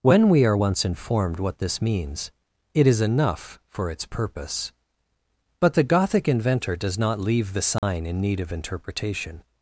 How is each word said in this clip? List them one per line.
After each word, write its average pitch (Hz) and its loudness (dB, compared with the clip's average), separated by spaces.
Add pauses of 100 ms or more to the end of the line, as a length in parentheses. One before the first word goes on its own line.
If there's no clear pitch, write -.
When 202 6
we 151 6
are 107 4
once 101 2
informed 92 -2
what 92 -4
this - -6
means, 90 -4 (420)
it 147 4
is 113 4
enough 110 -2
for 90 -6
its - -10
purpose; - -8 (880)
but 175 4
the 165 4
Gothic 180 2
inventor 120 0
does 95 -4
not 110 0
leave 101 0
the 98 -2
sign 95 -2
in 87 -4
need 98 0
of 87 -6
interpretation. 87 -8 (200)